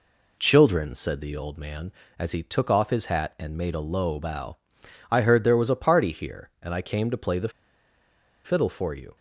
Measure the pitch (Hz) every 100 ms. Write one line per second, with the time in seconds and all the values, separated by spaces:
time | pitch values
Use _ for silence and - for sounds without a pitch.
0 | _ _ _ _ - 143 143 85 76 62
1 | - 73 73 71 73 71 76 76 92 _
2 | - - 87 85 - - 127 104 107 120
3 | - 82 78 - 76 80 87 80 78 95
4 | 90 76 80 76 62 - _ _ - -
5 | - 120 110 120 110 120 117 131 - 170
6 | 98 76 67 50 - _ 87 87 - 104
7 | 113 120 - 90 110 - _ _ _ _
8 | _ _ _ _ - 180 110 - 87 69
9 | - -